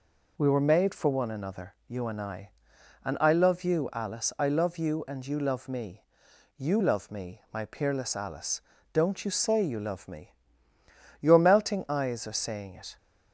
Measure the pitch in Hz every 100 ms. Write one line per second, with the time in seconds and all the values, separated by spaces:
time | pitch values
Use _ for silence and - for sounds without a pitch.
0 | _ _ _ - 147 139 143 160 196 -
1 | 151 131 117 107 98 92 92 _ _ 123
2 | 117 107 101 95 101 _ _ _ - -
3 | 135 135 156 165 180 175 175 170 139 117
4 | 110 113 - - 143 147 170 165 160 156
5 | - 135 127 147 139 127 - 127 107 90
6 | _ _ _ - _ _ 135 214 175 104
7 | - 107 90 98 _ 110 107 - 143 139
8 | 123 104 101 73 - - _ _ _ 156
9 | 175 190 202 - - 220 175 113 104 95
10 | - 78 87 _ _ _ _ _ _ _
11 | - - 143 165 175 208 208 196 - 143
12 | 131 117 110 107 - 104 98 92 - -
13 | _ _ _